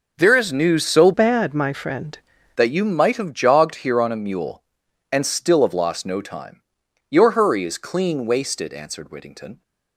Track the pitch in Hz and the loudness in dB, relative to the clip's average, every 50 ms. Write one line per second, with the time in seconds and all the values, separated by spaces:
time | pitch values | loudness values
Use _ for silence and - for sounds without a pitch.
0 | _ _ _ - 165 208 247 254 226 185 135 135 156 175 165 156 151 - - 156 | _ _ _ 2 4 4 4 4 2 -2 -2 0 2 2 2 0 0 2 4 6
1 | 165 190 180 - 220 226 247 233 208 143 139 147 143 139 139 - - - 135 123 | 6 6 6 4 2 2 2 0 -2 -2 -2 -2 -4 -4 -6 -8 -8 -8 -8 -8
2 | - 151 - - _ _ _ _ _ _ _ - 120 117 139 180 208 220 180 151 | -10 -12 -14 -18 _ _ _ _ _ _ _ 0 0 2 2 -2 -2 -2 0 2
3 | 147 139 123 - 104 160 123 - - 123 139 151 160 156 - - - 131 120 120 | 0 0 0 -4 -8 -8 -6 -2 0 4 4 4 4 2 0 -8 -4 -2 0 0
4 | 117 117 117 110 104 101 95 90 80 65 - _ _ _ _ _ _ _ _ _ | 0 -2 -4 -6 -6 -6 -4 -4 -6 -6 -8 _ _ _ _ _ _ _ _ _
5 | _ _ - 139 139 - - - _ - 175 151 123 95 90 87 85 85 80 - | _ _ -4 -4 -4 -4 -6 -4 _ 2 4 4 4 2 2 -2 -2 -2 -4 -8
6 | - 95 92 101 101 - - 76 65 50 - _ _ _ _ _ _ _ _ _ | -8 -6 -6 -6 -8 -10 -14 -14 -14 -16 -20 _ _ _ _ _ _ _ _ _
7 | _ _ 135 160 220 233 190 226 208 185 123 98 90 85 - - - - - 180 | _ _ 4 4 4 6 4 2 0 0 0 -2 -4 -6 -8 -10 -12 -8 -4 -4
8 | 190 180 160 139 120 110 120 131 139 - - - 90 76 - 73 76 78 - - | -2 -2 -4 -4 -2 -2 -2 -2 -2 -6 -8 -8 -8 -10 -10 -14 -14 -14 -14 -16
9 | 76 - - 71 - 71 65 - - - - _ _ _ _ _ _ _ _ | -14 -16 -18 -18 -18 -18 -20 -18 -18 -18 -18 _ _ _ _ _ _ _ _